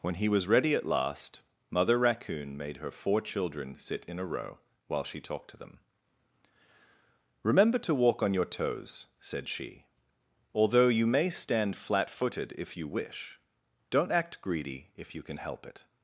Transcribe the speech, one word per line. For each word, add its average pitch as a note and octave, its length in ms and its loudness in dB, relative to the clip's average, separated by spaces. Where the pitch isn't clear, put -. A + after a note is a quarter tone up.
When F2+ 140 -2
he G#2 120 0
was G2+ 200 4
ready C3 260 4
at B2 120 0
last, C#2+ 560 -2
Mother F#2 280 4
Raccoon E2 600 -2
made D2 200 -6
her C#2+ 120 -6
four G2 320 0
children D#2 540 -4
sit - 300 -4
in F2 120 -6
a F#2 80 -4
row A#1+ 320 -6
while C#2+ 160 -2
she - 180 -8
talked - 300 -8
to - 60 -20
them. - 220 -16
"Remember G3+ 360 6
to F3 140 0
walk B2 300 4
on G2+ 100 2
your F2+ 160 2
toes," A#1+ 560 -4
said C#2+ 280 -8
she, - 380 -10
"although A2 320 6
you A2+ 180 4
may C#3 240 4
stand A2 460 0
flat - 340 0
footed A#2 440 -4
if - 220 -8
you E2 120 -6
wish. - 520 -8
Don't D3+ 200 2
act E3+ 300 -2
greedy C#2+ 540 -4
if - 180 -14
you D#2 80 -8
can D2 160 -8
help C#2+ 300 -8
it. - 180 -16